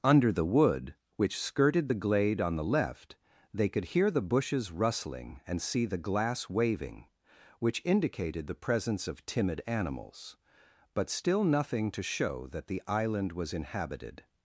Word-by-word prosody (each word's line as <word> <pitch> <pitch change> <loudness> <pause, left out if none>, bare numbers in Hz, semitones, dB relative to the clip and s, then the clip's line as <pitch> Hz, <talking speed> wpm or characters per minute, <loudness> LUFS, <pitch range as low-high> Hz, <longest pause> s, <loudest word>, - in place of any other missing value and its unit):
Under 135 -3 +8
the 85 -5 0
wood 65 -5 +4 0.2
which - - +1
skirted 145 +2 +3
the 130 - +1
glade 105 0 +2
on 85 -1 0
the 80 - -2
left - - -1 0.4
they 105 -1 +2
could - - -3
hear 195 +4 +3
the - - +1
bushes 125 +1 0
rustling 80 - -3
and 90 -1 -4
see 120 +6 0
the 95 -5 -3
glass 105 +7 -1
waving, 100 - -1 0.5
which 115 0 0
indicated 85 - 0
the - - -6
presence 115 -4 -1
of - - -8
timid 90 -4 -1
animals, 95 - -5 0.6
but - - -1
still 195 +4 +2
nothing 140 - +1
to - - -6
show 65 +1 -2
that 65 - -9
the 95 - -4
island 105 -2 0
was 85 -2 -5
inhabited. 80 -5 -7
105 Hz, 160 wpm, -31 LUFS, 85-120 Hz, 0.6 s, Under